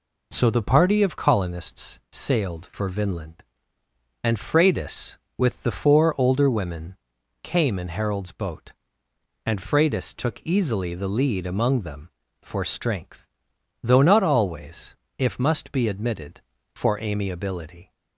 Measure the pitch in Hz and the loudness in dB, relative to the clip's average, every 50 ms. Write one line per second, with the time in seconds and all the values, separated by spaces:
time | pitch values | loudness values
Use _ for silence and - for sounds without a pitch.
0 | _ _ _ _ _ _ - - 123 117 107 120 104 - - 143 175 185 208 208 | _ _ _ _ _ _ -2 2 2 4 2 2 0 4 4 4 4 4 4 2
1 | 208 185 - - - 151 127 104 92 87 87 87 - - - - - - - - | 2 0 -2 0 2 2 4 4 2 -2 -4 -6 -8 -10 -10 -10 -10 -10 -10 -12
2 | _ _ - - - - 135 113 101 90 82 82 85 - - - 104 95 90 101 | _ _ -8 -6 -2 0 0 0 0 -4 -6 -8 -12 -16 -6 -4 -4 -4 -2 -2
3 | 104 101 90 82 78 80 80 - _ _ _ _ _ _ _ _ _ _ _ _ | -2 -2 -2 -4 -6 -10 -16 -20 _ _ _ _ _ _ _ _ _ _ _ _
4 | _ _ _ _ - 117 117 - - - - 160 180 190 151 98 73 - - - | _ _ _ _ -2 0 0 0 -4 0 2 4 4 4 2 0 -4 -6 -6 -8
5 | - - - _ _ _ _ - 127 123 - - - 120 - - - 147 147 151 | -8 -10 -12 _ _ _ _ 0 0 0 0 0 -4 -4 -4 2 4 4 6 6
6 | 160 165 147 - 127 127 131 135 143 135 120 107 92 87 85 80 82 90 92 _ | 4 2 2 2 2 2 4 4 2 2 2 0 -2 -2 -4 -6 -8 -10 -14 _
7 | _ _ _ _ _ _ _ _ - - - 175 160 127 101 92 90 87 82 98 | _ _ _ _ _ _ _ _ -12 -2 0 0 0 2 0 -2 -4 -6 -4 -2
8 | 110 107 104 101 95 90 - - 107 92 80 - _ - - _ _ _ _ _ | -2 -2 -2 -4 -6 -8 -8 -6 -6 -6 -6 -8 _ -20 -20 _ _ _ _ _
9 | _ _ _ _ _ _ _ _ _ - 110 98 - - 147 143 156 151 117 95 | _ _ _ _ _ _ _ _ _ -4 -4 -4 -2 0 2 2 2 2 0 -2
10 | - - - - - 120 - - _ 151 175 208 190 143 117 98 92 87 87 90 | -4 -6 -8 -4 -4 -4 -6 -6 _ 0 0 0 2 0 0 -2 -2 -4 -4 -4
11 | 98 95 101 117 139 139 107 92 87 90 92 101 113 127 135 123 90 82 69 71 | -4 -2 0 0 0 0 0 -2 -2 -2 -2 0 2 2 2 0 -2 -6 -10 -10
12 | 73 - _ _ _ _ _ _ _ - - 101 90 - - - - 120 104 90 | -16 -18 _ _ _ _ _ _ _ -6 -4 -4 -2 -2 -2 -2 -2 -4 -4 -4
13 | 82 _ - - _ _ _ _ _ _ _ _ _ _ _ _ - 113 127 131 | -8 _ -20 -20 _ _ _ _ _ _ _ _ _ _ _ _ 2 4 6 6
14 | 139 165 202 220 202 165 143 123 104 90 82 76 82 80 - - - - - _ | 8 6 6 4 4 4 4 2 2 0 -2 -8 -10 -12 -14 -14 -16 -16 -20 _
15 | _ _ _ - 131 123 - - 123 147 160 - - - - 135 120 110 98 95 | _ _ _ -2 -2 -2 0 0 0 0 0 0 -4 -4 -2 0 0 0 -2 -2
16 | 107 120 113 85 76 76 - - _ _ _ _ _ _ _ - - 117 104 104 | -2 -4 -2 -4 -8 -12 -14 -20 _ _ _ _ _ _ _ -2 0 0 0 0
17 | 113 107 104 104 101 95 90 87 98 98 95 87 80 78 87 85 90 _ _ _ | -2 -2 -2 0 -2 -2 -4 -4 -4 -4 -4 -4 -8 -10 -14 -18 -20 _ _ _
18 | _ _ _ | _ _ _